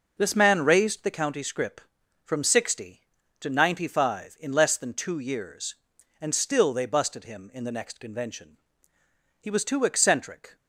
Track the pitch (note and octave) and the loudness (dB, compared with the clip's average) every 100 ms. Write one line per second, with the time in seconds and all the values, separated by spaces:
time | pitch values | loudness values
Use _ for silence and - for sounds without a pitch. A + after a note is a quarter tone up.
0 | _ - G3+ G#3+ G3+ F#3+ C#3+ F3+ G#3+ - | _ -4 -2 6 6 6 6 4 4 -4
1 | G3+ - D3+ C#3+ C3+ - A2 - _ _ | -6 -2 -4 -4 -8 -6 -6 -6 _ _
2 | _ _ - D3+ C3+ A#3 - - F#2 - | _ _ -6 -2 2 2 2 -8 -8 -18
3 | _ _ _ _ D3+ C3+ E3 F3 E3 D#3+ | _ _ _ _ -4 2 2 2 -4 0
4 | C3 G2 F2 - D3 C#3 D3+ - B2+ A2+ | 0 -2 -12 -14 -2 4 4 2 -6 -8
5 | - E3 B2 C3 F2+ C#2+ - - _ _ | -8 -8 -6 -6 -8 -12 -14 -14 _ _
6 | _ _ D#3 D3 - C4+ E3 A#2+ B2 D3 | _ _ -6 -4 0 4 4 2 0 0
7 | C3+ B2 A#2+ G#2 G2 B2+ B2 A#2 G#2+ - | 0 -8 -16 -16 -14 -10 -6 -6 -10 -14
8 | B2 G#2+ A#2+ - D#2 D2+ _ _ _ _ | -10 -8 -8 -10 -20 _ _ _ _ _
9 | _ _ _ _ G#3 G3+ - C4+ B3+ - | _ _ _ _ -4 -4 -2 0 0 2
10 | - D3 - F2 - _ | 4 2 -2 -20 -20 _